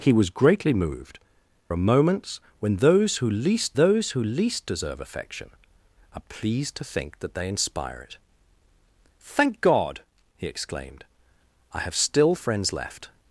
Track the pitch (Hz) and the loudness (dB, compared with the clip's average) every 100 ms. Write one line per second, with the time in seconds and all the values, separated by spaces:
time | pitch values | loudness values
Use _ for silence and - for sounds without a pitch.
0 | 139 113 92 - 139 131 - 110 82 64 | 6 4 4 4 4 4 2 0 -2 -4
1 | - - _ _ _ _ _ 85 95 127 | -14 -20 _ _ _ _ _ 0 4 4
2 | 156 190 - - _ _ 104 95 143 185 | 4 0 -6 -16 _ _ -2 4 6 6
3 | 208 - 120 104 147 226 - - 175 214 | 2 0 -2 0 0 -2 -2 2 4 2
4 | - 135 107 127 233 - - 90 80 69 | 0 -4 -2 -2 -2 -4 -6 -6 -6 -8
5 | - - - - - _ _ _ _ _ | -10 -10 -12 -14 -16 _ _ _ _ _
6 | _ - _ - 110 120 143 - - - | _ -16 _ -6 -2 -2 -4 -8 -8 -6
7 | 71 - 85 - 92 101 - - 65 62 | -8 -10 -10 -6 -6 -4 -4 -4 -8 -12
8 | 62 - _ _ _ _ _ _ _ _ | -18 -20 _ _ _ _ _ _ _ _
9 | _ _ - - 190 214 190 131 76 73 | _ _ -6 0 0 2 2 2 0 -8
10 | _ _ _ _ 82 - - 71 67 69 | _ _ _ _ -8 -8 -10 -10 -10 -18
11 | - _ _ _ _ _ _ 82 - - | -20 _ _ _ _ _ _ -8 -6 -4
12 | - 143 151 175 - 104 92 73 - - | 0 4 4 2 -2 -2 -2 -6 -10 -14
13 | - _ _ | -20 _ _